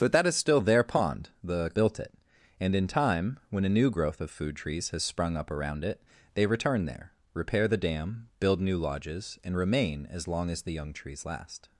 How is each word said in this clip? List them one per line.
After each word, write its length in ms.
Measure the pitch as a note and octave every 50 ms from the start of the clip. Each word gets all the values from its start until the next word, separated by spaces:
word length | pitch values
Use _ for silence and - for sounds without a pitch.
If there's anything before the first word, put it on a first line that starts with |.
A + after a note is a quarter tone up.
But 100 | A#2+ B2+ -
that 120 | E3 F3
is 100 | F3+ D#3+
still 260 | - - - D3 C#3
their 200 | F#2+ G#2 A2 A#2+
pond, 480 | A#2+ - - A#2+ G#2 D2+ B1+ - E2 - _ _ -
the 260 | F2 F2 E2+ E2+ E2 -
built 240 | G#2+ A2 G#2+ -
it, 160 | - - - _ _ _ _ _ _ _ _ _ _
and 160 | F#2 F#2+ F#2+
in 120 | G2 F#2+
time, 520 | F2+ - D3+ D3 B2+ F2+ E2 F2+ A2 C#3 - _ _
when 140 | G#2 G2 G2
a 60 | F#2+
new 200 | G2+ A2 B2+ C3+
growth 300 | G2+ E2+ D#2 D2+ D2+ -
of 100 | E2 D2+
food 240 | - - D#2 D2+ D2
trees 360 | - - D2+ D2+ E2+ E2 -
has 120 | - E2
sprung 360 | - - - - F2 E2+ E2
up 120 | D#2 D2+ -
around 320 | D2+ C#2+ D2 D2 D2 D2
it, 200 | D#2 G2+ - _ _ _ _ - _ _ _
they 120 | G2+ G#2
return 380 | G2+ A2+ A2+ - D3 C3+ A2 F2
there, 300 | C#2+ A#1+ - - - _ _ _ _
repair 340 | _ E2 E2 - - G2+ A2
the 120 | G#2+ A2
dam, 500 | G2 F2+ E2+ D#2+ D#2 D#2 F#2 A2+ A2+ A#2 - _
build 220 | _ G2 F#2+ G2 F2+
new 160 | F#2+ F#2+ F#2
lodges, 600 | F2 D#2+ C#2+ C#2+ C#2+ - D2 D#2 F#2 - - - - _
and 100 | F2 F2+
remain 520 | F2+ F2+ F#2+ A#2 C#3 B2 E2 D2 C#2+ C#2+ -
as 180 | - F2 D#2+
long 220 | F2 E2+ E2 F2 F2
as 140 | E2+ - -
the 100 | F2+ E2
young 180 | D#2 D2 D2+
trees 320 | D2 - - C#2 C#2+ - -
last." 460 | D#2 D#2+ - - - - - - _ _